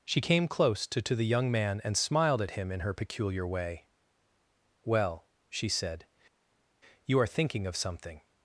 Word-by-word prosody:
She - - +2
came 170 0 +4
close 110 -8 +2
to 120 - -2
to 130 +4 0
the 115 -1 0
young 120 +2 +2
man 105 -3 0
and 105 -2 -1
smiled 150 -5 +4
at 100 - -3
him 95 -2 -5
in 95 -1 -5
her 100 +2 -2
peculiar 95 -3 -4
way.' 90 -2 -5 1.0
Well/ 105 -7 0 0.2
she - - -3
said, - - -2 1.0
you 135 -1 +4
are 120 - +3
thinking 130 -10 -1
of 90 -3 -4
something.' 85 -3 -5
105 Hz, 170 wpm, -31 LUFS, 95-125 Hz, 1.0 s, came